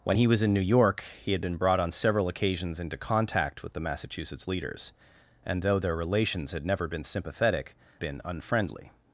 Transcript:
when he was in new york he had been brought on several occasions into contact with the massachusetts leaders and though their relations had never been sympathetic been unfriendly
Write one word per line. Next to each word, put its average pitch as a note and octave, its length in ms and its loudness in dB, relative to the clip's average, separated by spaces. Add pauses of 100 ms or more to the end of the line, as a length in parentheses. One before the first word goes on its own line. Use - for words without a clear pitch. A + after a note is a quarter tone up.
when F#2+ 140 2
he A#2+ 120 6
was A2+ 140 6
in G#2 120 4
new G2 80 4
york G#2 420 4 (180)
he G2+ 120 -2
had F2 80 -2
been F2 160 -4
brought F#2 220 4
on E2+ 120 0
several G#2 380 2
occasions F2 500 -2
into E2 160 -6
contact G#2 680 0
with - 120 -12
the E2 80 -6
massachusetts D#2+ 640 -6
leaders - 460 -6 (500)
and F2+ 180 -2
though G2 160 2
their F2 180 0
relations F2 560 -2
had D2+ 120 -6
never F2+ 240 -2
been D#2 160 -6
sympathetic F#2 720 -2 (260)
been C#2+ 240 -6
unfriendly F2+ 680 -4 (220)